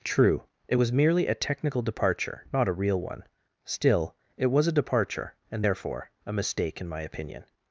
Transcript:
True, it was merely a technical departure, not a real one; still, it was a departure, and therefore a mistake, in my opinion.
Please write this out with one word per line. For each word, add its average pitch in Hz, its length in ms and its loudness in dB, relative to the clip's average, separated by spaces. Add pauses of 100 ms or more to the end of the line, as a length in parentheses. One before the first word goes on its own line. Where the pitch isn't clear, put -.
True, 98 400 4 (240)
it 123 100 2
was 123 160 2
merely 156 360 2
a 117 80 0
technical - 460 -2
departure, - 720 -2
not 131 140 2
a 92 60 0
real 95 280 0
one; - 220 -8 (420)
still, 101 500 2 (220)
it 131 100 0
was 143 200 2
a 170 40 0
departure, - 640 -2 (160)
and 107 140 -2
therefore 76 480 -2 (140)
a 104 80 -6
mistake, 92 480 -4
in 87 80 -6
my 80 120 -6
opinion. 76 440 -10 (260)